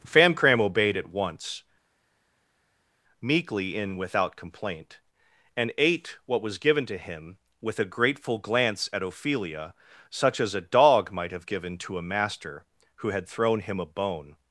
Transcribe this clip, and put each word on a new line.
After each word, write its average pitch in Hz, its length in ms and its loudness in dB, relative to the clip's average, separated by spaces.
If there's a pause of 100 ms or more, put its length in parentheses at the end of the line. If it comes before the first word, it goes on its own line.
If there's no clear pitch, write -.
Famcram 156 540 6
obeyed 104 380 2
at 87 120 -8
once, 90 540 -6 (1600)
meekly 117 560 0
in 98 200 -4
without 92 380 -2
complaint, 85 640 -10 (560)
and 117 220 -2
ate 165 480 0
what 117 180 0
was 104 160 -6
given 147 280 4
to 104 100 -8
him 85 400 -12 (240)
with 110 180 -4
a 113 60 0
grateful 120 540 -2
glance 110 540 0
at 95 100 -4
Ophelia, 90 680 -6 (360)
such - 300 0
as 101 160 0
a 98 60 -2
dog 120 500 6
might 87 200 -6
have 90 140 -10
given 90 340 -6
to 95 180 -8
a 87 40 -4
master 87 640 -6 (320)
who 113 120 -4
had 98 180 -4
thrown 113 320 0
him 98 200 -6
a 87 60 -4
bone. 78 520 -8 (140)